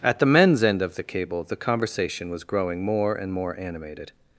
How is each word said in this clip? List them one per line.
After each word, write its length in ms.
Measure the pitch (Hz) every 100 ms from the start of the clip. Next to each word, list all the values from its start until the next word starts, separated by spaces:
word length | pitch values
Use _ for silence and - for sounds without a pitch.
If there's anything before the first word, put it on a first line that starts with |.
At 180 | 123 117
the 60 | 139
men's 380 | 151 190 139
end 180 | 110 98
of 140 | 92 -
the 80 |
cable, 400 | - 95 87 87
the 140 | 82 107
conversation 720 | - 117 113 - 87 - 87
was 140 | 85
growing 400 | - 101 92 87
more 300 | 98 107 104
and 200 | 107 95
more 240 | 95 90 -
animated. 520 | 92 82 78 76 - _ _